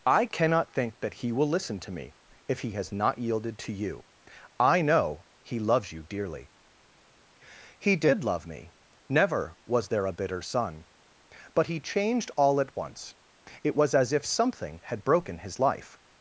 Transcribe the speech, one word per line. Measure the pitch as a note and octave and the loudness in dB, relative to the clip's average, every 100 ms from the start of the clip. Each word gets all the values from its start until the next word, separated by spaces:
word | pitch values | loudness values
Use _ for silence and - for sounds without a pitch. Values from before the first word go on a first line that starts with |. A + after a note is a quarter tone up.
"I | B2+ D#3 | 4 4
cannot | A#3 - D#3+ E3 - | 2 2 2 2 0
think | - A#2+ - | -2 -4 -4
that | G#2+ | -6
he | - A#2+ | -4 -4
will | A#2 D3 | 0 0
listen | E3+ - G2 | 0 -4 -8
to | - | -8
me, | F2 B1+ _ _ - - | -10 -12 _ _ -16 -6
if | C3 | -4
he | A#2+ | -4
has | G2+ F#2+ | -4 -6
not | G2+ A2 - | 0 0 0
yielded | A#2 A2 A2+ A2 | -2 -2 -4 -8
to | - | -10
you; | G2+ G2+ B1+ - _ - - - _ | -6 -6 -6 -14 _ -20 -20 -20 _
I | B2+ F3+ | 4 4
know | D3 D#3 E2+ D2+ - _ | 4 2 2 -4 -14 _
he | - A#2 | -8 -4
loves | G#2+ B2 G2+ | 2 2 0
you | D#2+ | -14
dearly." | D#2 G2 G2+ C#2+ C2+ _ _ _ _ _ _ _ _ _ - - - - | -10 -8 -6 -8 -14 _ _ _ _ _ _ _ _ _ -20 -20 -20 -2
"He | G3+ F#3 | 0 4
did | D#3 A#3 | 4 4
love | A#2 F2 | 0 -4
me | E2 C#2+ F2 _ _ _ _ | -6 -14 -16 _ _ _ _
never | C#3 F3+ C3 D#2+ - | 2 4 0 -4 -10
was | - A#2+ A2 | -2 -2 0
there | G#2+ | -2
a | F#2+ | -2
bitter | F2+ F#2+ F#2 | -4 -6 -6
son. | - B2 G#2+ D#2 - _ _ _ _ - - | -4 -4 -4 -8 -18 _ _ _ _ -20 -2
But | - D#3 | 0 0
he | E3 | -4
changed | - G3+ G#3 B3 - - | -4 -2 0 0 -2 2
all | C#3 C#3 | 4 4
at | C3+ - | 0 -4
once. | D2+ - - - _ _ - - | -10 -12 -18 -20 _ _ -20 -4
It | D3+ | 0
was | C#3+ D3 | 2 4
as | C#3+ A#2+ | 4 2
if | C#3+ - | 0 -2
something | - B3 - E2 E2 | 0 0 -2 -12 -12
had | - A2 | -10 -4
broken | B2+ E3+ E3+ F2 | 2 2 0 -10
his | G2+ - | -10 0
life. | C3 - - - _ _ | 0 0 -10 -20 _ _